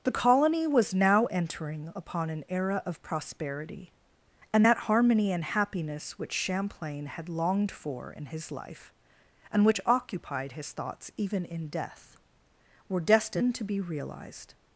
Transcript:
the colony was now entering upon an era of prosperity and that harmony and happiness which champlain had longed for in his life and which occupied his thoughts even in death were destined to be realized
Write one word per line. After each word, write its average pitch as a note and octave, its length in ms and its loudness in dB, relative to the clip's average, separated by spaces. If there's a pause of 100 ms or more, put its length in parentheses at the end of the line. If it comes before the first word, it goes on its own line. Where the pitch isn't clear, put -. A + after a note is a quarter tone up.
the B3+ 80 2
colony D4+ 540 4
was C4 300 2
now G3 300 6
entering D#3+ 680 -4
upon E3 360 -4
an D#3 180 -6
era F#3+ 380 -2
of E3+ 160 -6
prosperity D3+ 920 -6 (640)
and G#3+ 120 8
that A3+ 220 6
harmony G#3+ 480 4
and E3+ 100 -2
happiness D#3 760 -4
which - 160 -6
champlain E3 720 -4
had E3 240 -8
longed F#3 400 0
for B2 420 -8
in D3 140 -10
his D#3 240 -10
life - 420 -10 (580)
and G#3 140 6
which G#3+ 220 6
occupied C#3+ 680 0
his C#3+ 200 -10
thoughts - 440 -8
even F#3+ 300 -2
in E3 220 -8
death - 500 -8 (720)
were F#3 100 0
destined A3 540 4
to G#3+ 100 -6
be G3 160 -2
realized D3 720 -8 (220)